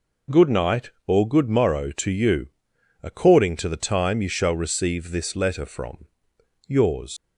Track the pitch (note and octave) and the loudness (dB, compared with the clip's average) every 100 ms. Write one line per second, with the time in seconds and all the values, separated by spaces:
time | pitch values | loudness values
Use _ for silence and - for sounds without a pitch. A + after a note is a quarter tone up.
0 | _ _ - D3 E3 G2+ E2+ A#2+ - _ | _ _ 2 4 6 4 2 -2 -6 _
1 | - F#2+ A2 D3 B2+ A2 A#2 D2 C#2+ - | 0 2 2 0 2 0 2 0 -6 -6
2 | G2+ F#2+ A#2 D#2 B1+ _ _ _ _ _ | -4 0 0 0 -4 _ _ _ _ _
3 | F2 - F3+ E3+ F#2+ E2+ F2 D#2+ - G2 | -16 2 6 6 4 -2 -6 -6 -2 0
4 | F2+ A2 F#2+ - F2+ E2 E2+ - F2+ F2 | 0 -2 -4 -2 -2 -2 -4 -2 -2 -4
5 | E2+ F2 - F#2+ F#2+ F2+ C#2+ - B1 - | -6 -6 -6 -4 -4 -4 -12 -10 -12 -12
6 | - _ _ _ _ _ _ C3+ G2+ C2 | -20 _ _ _ _ _ _ 2 2 0
7 | B1 - _ | -10 -16 _